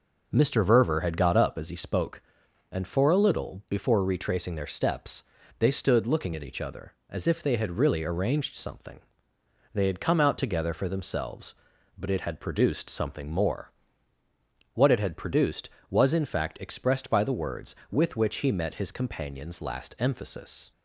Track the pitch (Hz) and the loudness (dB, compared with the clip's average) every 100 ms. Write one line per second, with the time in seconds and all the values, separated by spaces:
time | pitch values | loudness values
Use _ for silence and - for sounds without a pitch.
0 | _ _ _ 117 147 117 92 117 95 78 | _ _ _ 2 4 2 6 6 6 2
1 | 85 82 87 98 76 - 80 87 - 95 | 0 2 4 6 2 0 -8 -8 -2 -2
2 | 82 - _ _ _ _ _ 95 92 - | -2 -8 _ _ _ _ _ -6 -2 2
3 | 143 185 208 - 65 98 - 101 - 110 | 4 4 2 0 -4 -10 -4 -2 2 2
4 | 95 92 - 92 - 82 71 - 123 67 | 2 0 -2 -2 -2 -6 -6 -2 -2 -2
5 | - - _ _ - _ 110 - - 120 | -8 -10 _ _ -20 _ 2 2 4 4
6 | 107 151 90 80 73 - 73 - 50 _ | 4 -2 -2 -6 -8 -8 -8 -8 -18 _
7 | _ 95 165 160 143 117 104 87 143 85 | _ -2 0 0 0 0 0 2 2 2
8 | 80 85 101 151 - - - - - - | 0 0 0 0 -2 -6 -10 -10 -16 -16
9 | _ _ _ _ _ _ _ 101 98 92 | _ _ _ _ _ _ _ 0 0 0
10 | - 160 147 - 117 85 82 82 92 95 | 0 4 4 2 -2 0 -2 -2 -4 -4
11 | - 73 62 - - - _ _ _ - | -4 -4 -6 -10 -14 -16 _ _ _ -8
12 | 87 95 - 80 - 78 120 76 - - | -2 -2 -2 -6 -4 2 2 2 -4 -4
13 | 73 73 73 85 101 64 - _ _ _ | -4 -4 -4 0 0 -2 -10 _ _ _
14 | _ _ _ _ _ _ _ - 139 117 | _ _ _ _ _ _ _ 4 4 6
15 | 101 78 87 131 98 - - - _ 95 | 2 -2 -2 2 2 -2 -12 -20 _ 2
16 | 131 160 147 82 78 - 98 - 123 135 | 4 2 0 -2 -4 -6 -10 -2 0 0
17 | - 104 107 110 73 57 - - - 110 | 0 0 2 -2 -4 -6 -12 -18 -4 0
18 | 170 113 110 - 139 95 80 - 98 - | 0 2 0 2 0 0 -2 -4 -6 -4
19 | 127 - 71 69 78 - 73 62 - - | -6 -4 -8 -6 -8 -6 -6 -6 -8 -2
20 | 131 - - - - - - _ | -2 0 -8 -10 -10 -12 -14 _